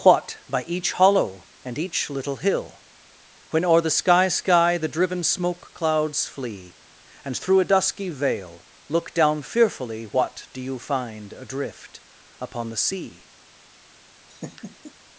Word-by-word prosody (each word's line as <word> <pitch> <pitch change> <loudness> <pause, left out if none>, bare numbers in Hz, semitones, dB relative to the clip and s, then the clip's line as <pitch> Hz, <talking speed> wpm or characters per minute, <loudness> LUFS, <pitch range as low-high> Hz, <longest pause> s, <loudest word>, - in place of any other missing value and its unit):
What - - +5
by 130 -1 -1
each 175 +3 -2
hollow 185 - +3 0.2
and 125 0 -7
each 170 +1 -1
little 140 0 -5
hill? 195 +1 -2 0.7
When 160 +2 +1
o'er 165 -1 +6
the 160 -1 +2
sky 185 +1 +5
sky 175 -1 +4
the 160 -2 -2
driven 180 +2 -1
smoke 175 0 0
clouds 155 -2 0
flee, 100 -9 -9 0.5
And 130 -3 -4
through 190 0 +3
a 185 - +1
dusky 190 0 +2
veil 100 - -4 0.2
look 165 +3 -2
down 150 -2 +3
fearfully 130 - 0
What 105 - -2
do 130 - -9
you 130 0 -6
find 115 -6 -5
adrift 135 +2 -9 0.4
upon 120 -1 -7
the 115 -2 -6
sea? 190 -2 -2
155 Hz, 135 wpm, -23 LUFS, 125-180 Hz, 0.7 s, o'er